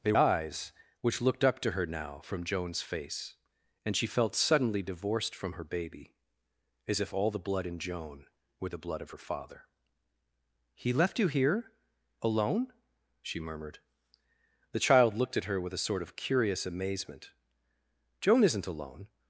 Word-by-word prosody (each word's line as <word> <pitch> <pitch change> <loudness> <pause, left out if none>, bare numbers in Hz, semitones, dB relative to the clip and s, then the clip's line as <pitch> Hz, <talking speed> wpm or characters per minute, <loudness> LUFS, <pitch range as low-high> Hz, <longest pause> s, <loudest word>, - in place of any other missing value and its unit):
They 105 -1 +3
eyes 80 -2 +3 0.3
which 120 -1 +1
looked 130 +2 +3
up 130 0 +4
to 115 - +1
her 90 -2 -1
now 75 -3 -7
from 90 -3 -5
Joan's 90 -2 -2
face, - - -6 0.5
and 105 -2 -1
she 115 - +3
felt 115 -1 +1
suddenly 120 -10 +4
divorced 100 +5 -2
from 95 -2 -6
her 85 0 -9
baby, 85 +1 -7 0.7
as 105 -1 +2
if 100 - -3
all 100 +3 +2
the 105 - -4
blood 95 -1 -2
in 85 -1 -6
Joan 80 -5 -7 0.3
were - - -4
the - - -8
blood - - -6
of - - -11
her - - -13
father. - - -8 1.1
"He 125 - -1
left 170 - +3
you 200 - +5
here 160 - +2 0.5
alone?" 115 - +1 0.5
she - - -5
murmured. 80 -1 -9 0.9
The - - -1
child 125 -5 +8
looked 125 +2 -1
at - - +1
her 100 -1 -1
with 90 +1 -6
a 95 - 0
sort - - -1
of - - -10
curious 110 -9 +1
amazement. 95 +2 -5 0.9
"Joan 220 +4 +7
isn't 105 - +4
alone." 80 +4 -9
100 Hz, 165 wpm, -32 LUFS, 85-125 Hz, 1.1 s, child